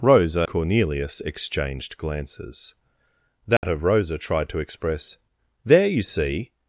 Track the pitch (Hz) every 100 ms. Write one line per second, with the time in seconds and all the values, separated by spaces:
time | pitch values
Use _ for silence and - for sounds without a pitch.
0 | 123 131 82 85 82 90 80 110 87 71
1 | 71 - 78 - - - 71 67 - -
2 | 80 73 71 - - - - _ _ _
3 | _ _ _ _ - 117 90 78 85 107
4 | 82 78 - 82 78 82 76 - 82 78
5 | - - _ _ _ _ 113 165 202 156
6 | 95 - 71 76 - _